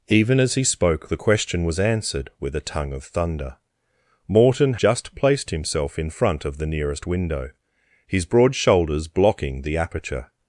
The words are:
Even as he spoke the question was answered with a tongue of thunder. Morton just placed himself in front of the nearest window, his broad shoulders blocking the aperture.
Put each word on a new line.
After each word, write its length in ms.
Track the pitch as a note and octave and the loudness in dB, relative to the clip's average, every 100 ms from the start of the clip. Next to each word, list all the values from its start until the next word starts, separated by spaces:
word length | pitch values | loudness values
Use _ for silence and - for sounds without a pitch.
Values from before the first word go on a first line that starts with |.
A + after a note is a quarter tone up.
| _ | _
Even 320 | A2 A2 C3 | 2 4 2
as 160 | B2+ | 2
he 80 | - | 0
spoke 460 | C3 - F2 D#2 - | -2 0 0 0 -4
the 80 | D#2+ | -4
question 460 | - G#2 - F2 | 0 0 0 -2
was 160 | E2+ D#2+ | -2 0
answered 500 | G#2 A2 - C#2+ C2+ _ | -2 -2 -4 -8 -10 _
with 160 | C#2 | -8
a 60 | C#2+ | -6
tongue 320 | - D#2 C#2+ | -8 -8 -6
of 100 | C#2 | -10
thunder. 540 | - F2 E2+ D#2+ C2+ - _ _ _ _ _ _ - | -6 -4 -4 -4 -10 -14 _ _ _ _ _ _ 0
Morton 480 | G#2 B2 B2 C#3 A#2 | 4 4 4 0 2
just 380 | G2+ A#2+ - | 2 0 -6
placed 360 | - C3+ C#3 - | -2 0 0 -2
himself 480 | D#2+ D#2 D#2 C#2+ - | -6 -4 -4 -4 -4
in 120 | D#2+ | -8
front 360 | - A2+ D2+ | 0 0 0
of 120 | D2 C#2+ | -6 -4
the 100 | D#2 | -4
nearest 400 | D#2 D2 C#2+ F2 | -2 -4 -4 -4
window, 420 | F2+ F2 D2 C2 _ _ _ _ _ _ | -4 -2 -4 -8 _ _ _ _ _ _
his 180 | F#2+ | -2
broad 300 | E2+ A#2+ B2+ | 2 4 4
shoulders 520 | C3+ - F#2+ D#2+ D2+ D#2+ | 4 4 4 2 -2 -2
blocking 560 | - G2+ - C#2 C2+ | 2 2 2 -6 -6
the 140 | D2 D#2 | -4 -4
aperture. 540 | D#2+ D#2 - C2+ - _ | -4 -6 -8 -10 -10 _